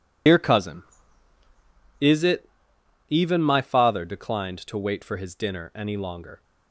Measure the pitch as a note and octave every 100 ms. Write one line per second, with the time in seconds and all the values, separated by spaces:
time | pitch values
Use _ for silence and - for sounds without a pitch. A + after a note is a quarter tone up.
0 | _ _ D3+ E3+ - A2+ F2 D#2 _ _
1 | _ _ _ _ _ _ _ _ _ _
2 | C#3+ D#3 F3 F3 _ _ _ _ _ _
3 | _ D3+ F3 F3 D3+ C#3 - B2+ A#2+ G2+
4 | F2 G2 - A2 F#2+ F2+ - G#2+ G2+ G2+
5 | - F#2+ F#2 - G#2 F#2 E2 G#2+ G#2 G2+
6 | F#2+ F2 E2+ - _ _ _